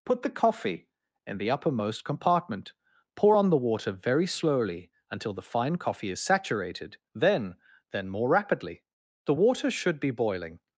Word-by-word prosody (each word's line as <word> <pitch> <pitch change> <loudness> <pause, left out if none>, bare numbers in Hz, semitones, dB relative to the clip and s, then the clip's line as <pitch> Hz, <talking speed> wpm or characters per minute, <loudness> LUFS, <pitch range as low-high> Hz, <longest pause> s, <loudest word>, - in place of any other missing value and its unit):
Put 250 -1 0
the - - -1
coffee 230 0 0 0.4
in - - -7
the - - -2
uppermost 110 -8 -1
compartment, 170 +3 -1 0.4
pour 210 +1 +7
on 200 -2 +5
the 160 - +6
water 115 -7 -1
very 125 - +1
slowly 120 - -1 0.2
until - - -6
the - - -10
fine 120 +8 -1
coffee 105 - -4
is 90 - -4
saturated, 195 +1 -1 0.2
then 90 -2 +2 0.4
then 95 -1 -5
more 105 +6 -2
rapidly. 205 0 0 0.4
The - - +3
water 260 +2 +3
should 180 -8 -1
be 140 -1 -1
boiling. 90 -9 -3
140 Hz, 155 wpm, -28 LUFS, -, 0.4 s, pour